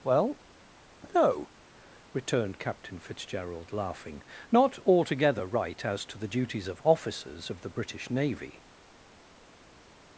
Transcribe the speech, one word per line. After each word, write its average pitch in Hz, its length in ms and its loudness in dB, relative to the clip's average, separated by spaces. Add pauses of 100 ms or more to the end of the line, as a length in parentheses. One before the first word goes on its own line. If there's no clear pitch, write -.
"Well, 165 360 4 (720)
no," 131 380 4 (600)
returned 120 460 0
Captain - 400 -8
Fitzgerald, 87 720 -10
laughing, 87 520 -8 (280)
"not 254 280 6
altogether 147 680 4
right 92 400 -2
as 101 220 -2
to - 100 -16
the 104 100 -6
duties 110 400 -2
of 92 160 -8
officers 101 680 0
of 87 100 -8
the - 80 -10
British - 400 -8
navy. 123 560 -4 (1500)